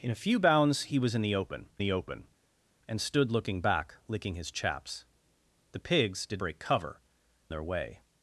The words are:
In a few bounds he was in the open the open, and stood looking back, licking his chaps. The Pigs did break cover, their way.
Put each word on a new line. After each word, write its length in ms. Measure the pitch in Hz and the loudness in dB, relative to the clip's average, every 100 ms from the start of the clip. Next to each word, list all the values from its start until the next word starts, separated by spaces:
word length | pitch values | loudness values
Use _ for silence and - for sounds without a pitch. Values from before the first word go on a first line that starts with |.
In 80 | 127 | -4
a 60 | |
few 240 | 113 202 240 | -2 0 4
bounds 440 | 180 156 147 139 | 6 8 6 2
he 140 | - 143 | 0 0
was 160 | 123 | 2
in 80 | 113 | 0
the 140 | 104 | 2
open 320 | 98 95 65 - - | 0 -2 -8 -12 -4
the 140 | 101 | 0
open, 340 | 92 80 64 - _ _ _ _ _ - | 0 -2 -12 -14 _ _ _ _ _ -8
and 120 | 110 | -6
stood 300 | - 147 127 | 0 0 2
looking 300 | 113 110 95 | 0 0 0
back, 340 | 104 85 - - - | 2 0 -2 -16 -8
licking 260 | 107 104 | -6 -4
his 160 | 85 82 | -6 -8
chaps. 540 | - 95 71 - - _ _ _ _ _ _ _ | -4 -4 -4 -10 -16 _ _ _ _ _ _ _
The 80 | - | -14
Pigs 480 | - 175 110 92 | 0 2 2 -2
did 160 | - 95 | -8 -4
break 200 | 92 - | -4 -6
cover, 440 | - 131 76 - _ _ _ _ _ | -2 0 -2 -14 _ _ _ _ _
their 160 | 80 | -8
way. 380 | 80 90 60 - _ _ | -4 -4 -4 -12 _ _